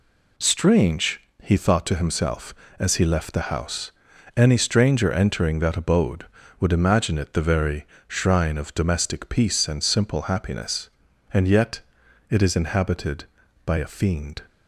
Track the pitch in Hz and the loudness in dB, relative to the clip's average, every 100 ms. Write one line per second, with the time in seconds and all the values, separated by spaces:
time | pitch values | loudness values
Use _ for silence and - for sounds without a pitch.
0 | _ _ _ _ - - 175 226 95 78 | _ _ _ _ -2 2 4 6 4 0
1 | - - _ _ - 101 - 85 - 85 | -4 -6 _ _ 0 2 4 2 0 -2
2 | 85 - 73 57 - - - - 95 - | -2 -2 -4 -4 -12 -20 -20 -6 -4 0
3 | 85 80 - - - 65 - - - _ | 2 0 -2 -6 -4 -6 -6 -10 -12 _
4 | _ - - - 123 120 - 117 127 131 | _ -20 -8 2 4 4 2 4 4 4
5 | 101 85 101 - 82 78 82 82 82 85 | 0 2 0 2 -2 0 0 -2 0 0
6 | 64 - - - - _ 92 85 90 107 | 0 -6 -16 -20 -20 _ 0 2 4 2
7 | - 78 71 - 80 80 76 73 - - | 0 -4 -2 -2 0 0 0 -4 -10 -20
8 | _ - 95 92 82 76 73 - 85 85 | _ -2 2 2 0 -4 -6 -2 0 0
9 | - - - - 113 - - 76 - - | -2 -6 -4 -2 0 0 -4 -4 -2 -2
10 | 101 78 - 95 - 60 - - - _ | -2 -4 -4 -4 -4 -10 -8 -10 -10 _
11 | _ _ _ 104 92 101 117 - _ _ | _ _ _ 0 4 2 2 -6 _ _
12 | _ _ _ 104 95 90 82 98 92 87 | _ _ _ 2 2 2 0 0 0 -2
13 | 80 71 - _ _ _ - 82 69 - | -4 -8 -14 _ _ _ -4 -2 -4 -4
14 | 101 80 71 76 - _ | -2 -2 -8 -14 -18 _